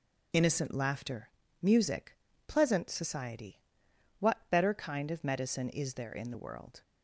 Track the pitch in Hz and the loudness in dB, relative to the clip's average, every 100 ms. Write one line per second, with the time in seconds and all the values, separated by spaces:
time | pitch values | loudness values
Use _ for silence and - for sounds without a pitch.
0 | _ _ _ 165 165 - 160 131 135 139 | _ _ _ 4 4 2 -2 0 -2 -2
1 | - 120 - _ _ _ 185 233 175 82 | -6 -10 -10 _ _ _ 6 6 4 -4
2 | - _ _ _ - 302 294 190 - - | -8 _ _ _ -2 2 4 4 0 -8
3 | 165 151 123 113 104 - _ _ _ _ | -6 -6 -8 -10 -14 -16 _ _ _ _
4 | _ _ 214 - _ 175 190 208 - 143 | _ _ 0 0 _ 2 2 0 -6 -6
5 | 147 165 139 135 131 - 127 - 135 131 | -4 -4 -2 -2 -4 -4 -4 -4 -6 -6
6 | 113 - 117 113 - 60 - - _ _ | -8 -8 -8 -8 -10 -12 -14 -20 _ _